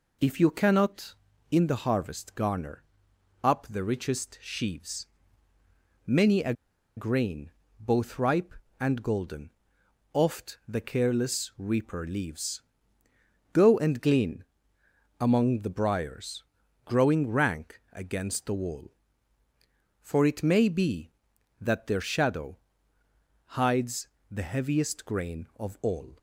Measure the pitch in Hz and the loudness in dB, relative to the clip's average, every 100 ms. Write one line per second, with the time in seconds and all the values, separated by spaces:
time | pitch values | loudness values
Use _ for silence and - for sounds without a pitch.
0 | _ _ 139 - 165 - 202 196 202 - | _ _ -2 4 2 4 4 4 2 -2
1 | - - _ _ _ 160 165 127 127 107 | -20 -20 _ _ _ 2 2 0 0 0
2 | 85 - - - 104 95 73 - _ _ | -2 -12 -12 -4 -2 -2 -6 -14 _ _
3 | _ _ _ _ 127 147 - 101 95 127 | _ _ _ _ 0 0 -4 -6 -4 -2
4 | - 127 - - - - 107 80 - - | -2 -4 -8 -16 -14 -6 -4 -6 -12 -14
5 | - _ _ _ _ _ _ _ _ _ | -14 _ _ _ _ _ _ _ _ _
6 | - 135 214 196 139 123 _ _ _ - | 0 4 6 4 0 -6 _ _ _ -10
7 | 110 131 113 76 73 _ _ _ 107 117 | -2 0 0 -6 -14 _ _ _ 0 0
8 | 117 - 123 160 180 - _ _ 131 127 | 0 -2 0 0 -2 -18 _ _ -2 -2
9 | 110 104 90 76 76 _ _ _ _ _ | -2 -2 -4 -10 -14 _ _ _ _ _
10 | _ 143 160 - - - - 110 - 127 | _ 0 0 0 -16 -20 -8 -6 -4 0
11 | 123 120 123 - - - 98 113 - 87 | 2 2 -2 -4 -8 -8 -2 -2 -2 -8
12 | 85 98 87 78 - - _ _ _ _ | -6 -6 -6 -8 -8 -10 _ _ _ _
13 | _ _ _ _ _ 160 208 220 156 127 | _ _ _ _ _ 6 6 6 2 2
14 | 147 139 95 80 - _ _ _ _ _ | 2 4 2 -4 -16 _ _ _ _ _
15 | _ _ 120 120 123 117 101 90 107 98 | _ _ 2 4 4 0 -2 -2 0 0
16 | 76 - - - _ _ _ _ - 120 | -4 -10 -14 -16 _ _ _ _ -2 4
17 | 135 156 131 120 143 80 80 - _ - | 4 4 2 2 2 0 -10 -20 _ -14
18 | 92 95 98 - - 101 90 73 - _ | -6 -4 -4 -6 -4 -4 -4 -8 -14 _
19 | _ _ _ _ _ _ _ _ _ _ | _ _ _ _ _ _ _ _ _ _
20 | - 143 147 147 156 190 220 165 180 87 | -2 2 2 2 2 4 4 2 0 -2
21 | 80 _ _ _ _ _ 104 110 - 98 | -10 _ _ _ _ _ -2 -2 0 -2
22 | - - 139 82 71 - _ _ _ _ | -2 0 0 0 -10 -14 _ _ _ _
23 | _ _ _ _ _ - 127 127 123 - | _ _ _ _ _ 0 2 2 0 -8
24 | - _ _ 101 80 127 135 147 151 - | -12 _ _ -8 -4 -4 0 0 0 -6
25 | - 104 87 82 85 - 107 98 113 82 | -6 -4 -4 -8 -12 -10 -10 -4 -4 -4
26 | 65 69 | -8 -20